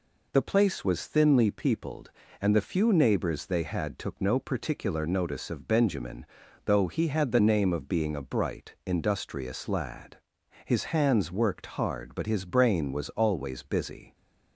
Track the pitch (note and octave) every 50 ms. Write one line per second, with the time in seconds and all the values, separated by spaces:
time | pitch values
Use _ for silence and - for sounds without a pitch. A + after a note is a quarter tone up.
0 | _ _ _ _ _ _ - C#3 - - - G3 G#3 G3 - - - F#2+ F2+ -
1 | - - - D3+ D#3 D3+ C#3+ B2+ A#2 G#2 - - - C#3 A2+ - - C#2 A1+ G#1+
2 | A1+ - _ - - _ - - G2+ G#2 G#2 G#2+ - - - F3+ G#3+ A#3 G#3 E3
3 | C#3+ A2+ G#2 F2+ F#2+ E2+ D#2 D2 - _ F#2 E2+ E2 - G#2+ G2+ D#2 D2 C#2 -
4 | - G2+ - _ F#2+ G2 A2+ C3 - - C3 - - - D3 - - G2+ E2 D#2+
5 | D#2 D#2 F#2 F#2+ F2+ D2+ C#2+ C2+ - - E2+ C#2+ C2 - A2 A#2 A#2+ F#2+ D#2+ C#2
6 | A#1 A#1 A1+ A#1+ C2 _ - - - - - _ _ - G#2 G#2 F#2+ E2+ - -
7 | E3+ D#3 C3 D#3 D3+ B2+ G#2+ A#2+ G#2 A2 G#2+ G#2+ G2+ F#2 F2 D#2+ C#2 - F#2 E2
8 | D#2 D2+ D2+ D2 C#2+ - - A2+ E2 C#2 A1+ A1 _ - - _ _ F#2 F#2 E2
9 | D#2+ G#2+ G2+ - - - - C#2+ B1+ B1+ - - - - G2 F2+ D2 B1 A1 A1
10 | - - - _ _ _ _ _ _ _ _ - - - C3 G#2+ - - - D#3+
11 | D3 C#3 B2+ G#2+ F2+ E2+ F2 G2+ A#2 G#2 F2+ - - - - - B2 F#2 C#2 A#1+
12 | A#1+ B1 - E2 E2 G2+ A2 F#2+ F#2 F2+ F2+ B2+ B2+ A#2+ G2+ E2+ D2 C#2 C2+ D2
13 | D2 - - - A2+ A2 F#2+ D2+ C2+ C2+ B1+ B1 - _ - F2+ D2 - - -
14 | - - _ _ _ _ _ _ _ _ _